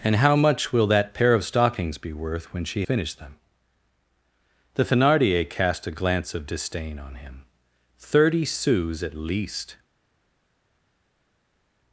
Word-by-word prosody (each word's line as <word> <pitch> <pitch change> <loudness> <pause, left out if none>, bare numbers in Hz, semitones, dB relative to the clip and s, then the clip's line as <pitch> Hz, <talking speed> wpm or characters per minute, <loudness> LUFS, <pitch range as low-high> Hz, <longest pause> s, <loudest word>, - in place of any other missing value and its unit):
"And 110 -1 +2
how 145 +5 +5
much 145 -3 +2
will 115 -3 +4
that 105 0 +2
pair 120 0 +4
of 110 -5 +2
stockings 120 - 0
be 80 +3 -10
worth 80 +2 -8
when 90 -2 -6
she 100 +5 -4
finished 95 -5 -3
them?" 75 -1 -19 1.4
The - - +2
Thénardier 125 - +3
cast 90 -2 -2
a - - -4
glance 90 +1 -2
of 75 -4 -7
disdain 80 -1 -7
on 70 -1 -15
him. 65 0 -18 0.5
"Thirty 160 - +3
sous 80 - -1
at - - -6
least." 85 +5 -6
90 Hz, 135 wpm, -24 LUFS, 80-120 Hz, 1.4 s, how